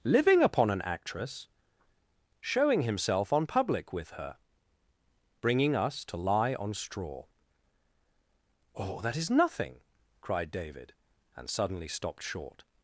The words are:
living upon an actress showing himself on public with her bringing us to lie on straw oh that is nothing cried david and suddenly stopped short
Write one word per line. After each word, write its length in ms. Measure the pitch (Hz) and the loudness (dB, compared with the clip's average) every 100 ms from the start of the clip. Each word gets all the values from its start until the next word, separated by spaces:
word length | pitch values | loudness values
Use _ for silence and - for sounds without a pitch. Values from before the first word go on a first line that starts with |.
living 380 | 110 226 349 370 | 4 6 8 6
upon 280 | - - 110 | 6 4 2
an 100 | 95 | 2
actress 640 | 90 85 - 85 78 - - _ _ _ _ _ _ _ _ _ | -2 -6 -6 -8 -8 -10 -16 _ _ _ _ _ _ _ _ _
showing 420 | - 247 294 220 | -4 2 4 4
himself 500 | 117 101 - 95 101 | 2 0 0 0 2
on 140 | 147 | 0
public 480 | 160 254 247 107 - | 2 0 0 -2 -2
with 200 | 87 78 | -8 -8
her 260 | - 71 - _ _ _ _ _ _ _ _ _ _ | -10 -10 -12 _ _ _ _ _ _ _ _ _ _
bringing 340 | 117 123 143 131 | 2 4 4 2
us 300 | 117 - - | 0 -4 -10
to 100 | 85 | -4
lie 380 | 92 104 120 | 2 2 2
on 200 | 135 104 | -2 -4
straw 520 | 107 - - 85 65 - _ _ _ _ _ _ _ _ _ _ _ _ _ _ - | -6 -8 -8 -8 -10 -16 _ _ _ _ _ _ _ _ _ _ _ _ _ _ -8
oh 260 | 92 - | -6 -4
that 160 | 110 135 | -4 -4
is 120 | 165 | 0
nothing 520 | 262 339 - 73 64 _ _ _ _ | 2 2 0 -8 -10 _ _ _ _
cried 280 | - 90 82 | -4 -4 -2
david 440 | 92 80 69 62 _ _ _ _ - | -6 -8 -12 -18 _ _ _ _ -16
and 140 | 64 | -8
suddenly 380 | - 98 92 80 | -4 -4 -4 -8
stopped 360 | - 85 - | -8 -8 -8
short 400 | - 92 71 - _ _ | -10 -10 -12 -16 _ _